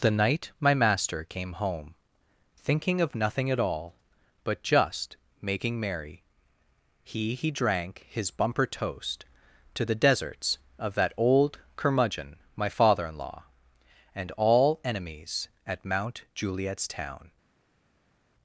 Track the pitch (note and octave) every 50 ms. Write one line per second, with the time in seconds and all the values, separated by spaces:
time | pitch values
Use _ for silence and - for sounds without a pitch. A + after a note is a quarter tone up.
0 | - A2 G#2+ G#2+ G#2+ A2+ D3 - - - _ _ C#3+ C#3 C#3+ C#3 A#2+ A2 G2+ F#2
1 | - - - D#2+ E2 _ - F#2 F2+ F#2 F2 - G#2 G2 F2 D#2+ D2+ D#2 D#2 _
2 | _ _ _ _ _ _ _ _ _ _ _ _ - - D3 D#3 - F3+ F3+ F3+
3 | E3+ D3 - A2+ G#2+ G#2+ - - B2+ C3+ C3 B2 A2 F#2+ E2 D#2 E2+ F2 _ _
4 | _ _ _ _ _ _ _ _ _ A2 G#2+ - - - D3+ C#3+ F#2 D#2 - -
5 | - - - _ _ _ _ _ - G2 G2 G2 - A#2 A#2 A#2 A2 G2+ F2+ E2
6 | D2+ D2+ F2 - _ _ _ _ _ _ _ _ _ _ _ _ _ _ _ _
7 | _ - - A2 A2 A2 B2 - - D#3+ C#3+ - C3 A2 F#2+ F2+ E2+ F#2 - -
8 | - _ - A#2 G2+ - _ - G#2+ A#2 A#2+ - C3 - - - A#2 F2+ C#2 -
9 | - - - _ - _ _ _ _ _ _ _ _ - _ - A#2 G#2+ A2+ A2+
10 | - C#3 B2+ - F2 D2 - _ - - - - _ _ _ - A2 G#2 G2 G#2
11 | F#2 F2+ - - A2+ B2 C3 C3+ C#3+ D3 - - - _ _ - - C#3+ C3+ C3
12 | B2 A2 - - C#2+ C#2+ D2+ - _ _ _ - G#2 G2+ - - A#2+ A2 G2+ F#2
13 | E2+ D#2+ D#2+ D2 C2+ - - - - _ _ _ _ _ _ _ _ _ _ _
14 | _ _ _ G2+ F#2 F2 - - A2 A2 A#2 B2 C3+ D3 D#3 - - C3 A2+ G2
15 | F2+ E2 D#2 D2+ - - - - - - _ _ _ - F#2 - _ F#2+ F#2 G2
16 | G#2 A#2 - - - _ _ - A2 G2 F#2 F#2 F#2+ F#2+ G2 - - - - -
17 | D#2 C#2+ C#2 - - - _ _ _ _ _ _ _ _ _ _ _ _ _ _
18 | _ _ _ _ _ _ _ _